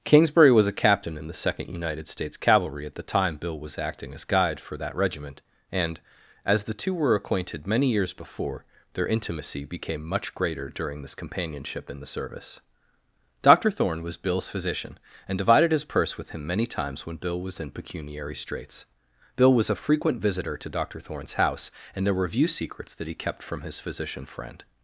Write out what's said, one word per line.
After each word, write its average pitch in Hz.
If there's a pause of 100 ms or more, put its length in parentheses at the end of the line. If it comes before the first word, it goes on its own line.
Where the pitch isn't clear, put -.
Kingsbury 151
was 110
a 101
captain 98
in 78
the 80
Second -
United 80
States -
cavalry 85
at 76
the -
time 92
Bill 80
was 76
acting 76
as 76
guide 87
for -
that 73
regiment, 78 (300)
and, 82 (460)
as 104
the 110
two -
were 147
acquainted 90
many 120
years 104
before, 71 (280)
their 90
intimacy 82
became 78
much 85
greater 76
during 73
this 71
companionship 80
in 69
the 69
service. - (800)
Doctor -
Thorne 82
was 85
Bill's 92
physician, 87 (300)
and 95
divided 120
his 151
purse -
with -
him 76
many 98
times 71
when 82
Bill 87
was 92
in 71
pecuniary 73
straits. - (500)
Bill 131
was 113
a 101
frequent 151
visitor 87
to -
Doctor 82
Thorne's -
house, 76 (240)
and 98
there 98
were 92
view 120
secrets -
that 80
he 80
kept -
from 78
his 78
physician 78
friend. - (200)